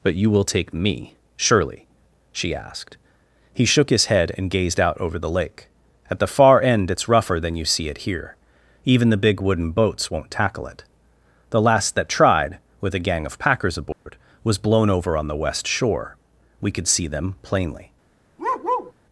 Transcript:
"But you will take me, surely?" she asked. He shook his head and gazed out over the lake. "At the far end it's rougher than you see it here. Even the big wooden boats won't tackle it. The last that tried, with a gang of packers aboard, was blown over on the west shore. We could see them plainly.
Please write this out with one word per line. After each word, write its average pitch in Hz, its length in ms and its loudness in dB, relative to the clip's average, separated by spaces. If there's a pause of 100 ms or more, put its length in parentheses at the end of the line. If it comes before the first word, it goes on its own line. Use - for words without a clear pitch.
"But 90 120 0
you 104 160 2
will 101 140 4
take - 280 -2
me, 82 420 -4 (200)
surely?" - 500 0 (460)
she 82 240 -6
asked. - 420 -16 (560)
He 123 120 2
shook 143 260 2
his 117 140 2
head 87 300 2
and 95 140 -4
gazed 90 300 0
out 87 200 0
over 85 200 -4
the 82 100 -6
lake. 85 400 -6 (400)
"At - 100 -6
the - 120 -2
far 135 280 8
end 110 300 2
it's - 180 -4
rougher 107 320 2
than 82 160 -4
you 80 100 -6
see 80 220 -2
it 71 120 -8
here. - 360 -8 (480)
Even 120 260 4
the 104 140 2
big 104 160 4
wooden 87 320 0
boats 104 400 0
won't 78 220 -8
tackle - 360 -4
it. - 180 -20 (640)
The 110 120 2
last 110 340 2
that 90 120 -2
tried, 82 520 2 (200)
with 98 160 -4
a 92 40 -2
gang 85 260 -2
of - 140 -12
packers 113 380 -2
aboard, - 380 -12 (280)
was 107 140 2
blown 107 320 2
over 87 280 0
on 76 100 -4
the 76 80 -4
west 73 320 -4
shore. - 480 -4 (460)
We 101 100 -2
could 85 160 -6
see 85 200 -2
them 80 340 -6
plainly. 90 500 -6 (1200)